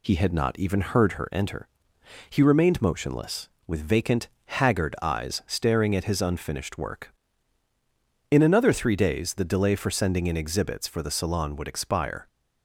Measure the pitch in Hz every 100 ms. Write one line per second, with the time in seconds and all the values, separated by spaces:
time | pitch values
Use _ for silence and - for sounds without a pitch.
0 | - 85 95 82 67 - 90 98 92 127
1 | 104 - - 90 101 - - _ _ _
2 | - - - - 143 147 175 175 92 71
3 | 69 62 - - - _ - 80 76 110
4 | - 120 - _ _ - 135 90 78 -
5 | 82 58 64 - - - 117 113 107 95
6 | 90 95 92 87 - 71 - - 64 -
7 | - _ _ _ _ _ _ _ _ _
8 | _ _ _ 147 156 202 240 - 127 95
9 | 92 65 87 - 85 95 101 101 101 -
10 | 98 90 87 82 78 90 82 - - 82
11 | 76 - 85 85 76 73 73 - - 95
12 | 65 50 - _ _ _